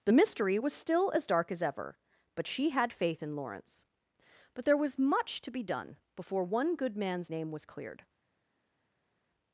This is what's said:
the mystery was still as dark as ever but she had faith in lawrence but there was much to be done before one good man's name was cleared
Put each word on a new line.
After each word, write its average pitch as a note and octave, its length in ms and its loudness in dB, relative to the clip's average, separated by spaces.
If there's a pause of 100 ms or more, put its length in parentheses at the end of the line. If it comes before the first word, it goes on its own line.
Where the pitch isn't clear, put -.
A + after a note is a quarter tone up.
the G#3 80 6
mystery A3 460 6
was B3 200 0
still F4 400 2
as D#4 100 2
dark E3+ 260 2
as E3+ 120 -4
ever F#2+ 340 -4 (380)
but E3 120 -4
she C#4+ 220 -2
had B3 240 0
faith E3 300 -2
in D3+ 120 -6
lawrence B2 500 -10 (680)
but B3 120 -10
there D4 120 6
was C#4+ 220 -2
much D#4 420 2
to C4 100 -10
be B3 120 -6
done B2+ 340 -6 (180)
before F#3+ 280 -2
one B3 320 0
good B3+ 220 -2
man's F3+ 360 -2
name D#3+ 220 -4
was D3+ 140 -10
cleared A#2 380 -12 (1500)